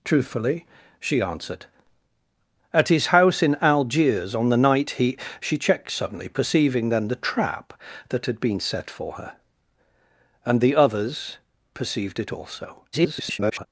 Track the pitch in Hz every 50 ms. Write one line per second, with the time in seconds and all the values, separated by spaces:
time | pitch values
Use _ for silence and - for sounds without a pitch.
0 | _ - 165 143 131 - - 120 107 127 160 170 - _ _ - _ _ _ _
1 | - - 156 123 98 90 82 - - - - - - _ _ _ _ _ _ _
2 | _ _ _ _ _ _ _ _ _ _ _ _ _ _ - 165 147 - 170 151
3 | - - - 180 185 185 170 - 170 147 143 - - 151 147 147 139 120 117 156
4 | 160 139 110 95 87 98 113 113 117 120 120 120 131 139 135 135 143 - - -
5 | 127 123 127 - - - - - - - 156 143 - - 180 - - - - -
6 | - - - - 98 92 _ - - - - 160 151 139 127 123 113 117 117 110
7 | 110 104 123 - - - - 247 185 78 - - - _ - _ - - - -
8 | - _ - 123 - 131 113 - - 120 101 92 - - - 92 - - - -
9 | 78 80 - - - - - _ _ _ _ _ _ _ _ _ _ _ _ _
10 | _ _ _ _ _ _ _ _ _ 120 123 120 123 127 143 156 147 135 110 104
11 | 104 123 156 - - - - - _ _ _ _ _ _ _ - 123 - - -
12 | 101 98 - - 104 - 95 82 78 - - - - - - - _ _ - 151
13 | 170 160 - - - - - - 101 - - - - _